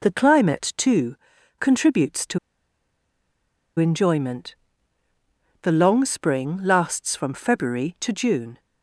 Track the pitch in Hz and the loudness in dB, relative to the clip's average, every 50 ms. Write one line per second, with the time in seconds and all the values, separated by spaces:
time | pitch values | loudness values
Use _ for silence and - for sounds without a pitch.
0 | - 208 - - 254 285 311 302 226 165 139 - - - - - - 269 240 175 | -2 -2 -2 2 4 4 4 4 4 2 0 -2 -6 -10 -8 -2 0 2 2 2
1 | 123 120 131 _ _ _ _ _ _ _ _ _ - 277 262 226 - 320 - 196 | 0 -2 -8 _ _ _ _ _ _ _ _ _ 2 2 2 4 4 2 4 2
2 | 143 - - - - _ - 180 _ _ _ _ _ _ _ _ _ _ _ _ | 0 0 -2 -8 -8 _ -6 -8 _ _ _ _ _ _ _ _ _ _ _ _
3 | _ _ _ _ _ _ _ _ _ _ _ _ _ _ _ 170 165 165 165 - | _ _ _ _ _ _ _ _ _ _ _ _ _ _ _ 0 0 0 2 2
4 | 208 175 165 151 135 127 123 123 - - - _ _ _ _ _ _ _ _ _ | 2 2 2 0 -2 -4 -6 -10 -12 -18 -20 _ _ _ _ _ _ _ _ _
5 | _ _ _ _ _ _ _ _ _ _ _ _ - 185 160 160 175 190 214 254 | _ _ _ _ _ _ _ _ _ _ _ _ -2 0 2 4 4 4 4 2
6 | 269 - - - - 165 139 131 131 143 170 190 190 185 190 180 170 - - - | 0 -2 -4 -4 -2 -2 -2 -2 -4 -6 -6 -4 0 2 2 2 2 -2 -6 -8
7 | _ - - - 156 135 131 - - - 240 - - 123 123 123 127 175 - _ | _ -8 -6 -6 -6 -6 -6 -4 -2 -2 -2 0 -2 -4 -4 -4 -6 -6 -8 _
8 | - - 208 - - 240 190 127 117 117 120 _ _ _ _ _ | -6 -6 -6 -2 -2 -2 -2 -2 -4 -10 -16 _ _ _ _ _